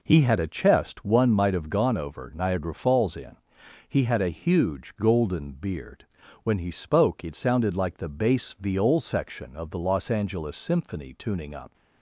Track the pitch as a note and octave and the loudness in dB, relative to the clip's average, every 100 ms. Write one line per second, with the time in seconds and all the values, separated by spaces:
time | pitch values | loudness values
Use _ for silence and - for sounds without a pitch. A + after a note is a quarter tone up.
0 | - E3 B2+ A2 E2 - - D#2 - - | 6 6 6 2 0 2 4 4 0 -10
1 | G2 A#2 B2+ G#2 G2+ F#2 D#2 G2 B2 G2+ | 2 4 6 4 4 0 -2 0 0 0
2 | D2 D2+ B1 D#2+ F#2 F2+ D#2+ D#2+ B2+ C3 | -4 -8 -12 -4 -2 -2 -4 -4 0 2
3 | G2 D2+ B1 - _ _ - - _ C#3+ | 0 -4 -14 -18 _ _ -20 -20 _ 0
4 | A#2+ A#2 F2+ - F3 F3+ G2+ C#2 - - | 2 2 0 -2 2 2 2 -2 -12 0
5 | G#2+ A#2 A2+ F2+ C#2+ C2+ G2 F2 A1+ - | 4 4 2 -2 -6 -6 -6 -6 -8 -18
6 | - _ - - - G#2 F2 - - D#3 | -20 _ -20 -8 -2 -2 -2 -8 0 4
7 | C3 - E2 - B2+ B2 A2 F2+ F#2 - | 4 0 -10 -4 0 2 2 0 -4 -4
8 | E2 D2 A2 C3 - - G2 F#2+ A2 D#3 | -10 -2 0 0 -2 -6 -2 2 2 2
9 | - G2 C#2+ - C2 C#2 E2 F#2 F2+ F#2+ | 0 -4 -4 -12 -12 -10 -8 -4 0 -2
10 | - A2 G2+ F#2 D2+ - - E3+ - E2 | 0 -2 -2 -4 -6 -8 -2 -2 -2 -10
11 | C2+ - A#2 F#2 D2 C#2+ B1+ _ _ _ | -10 -8 -4 -4 -6 -12 -14 _ _ _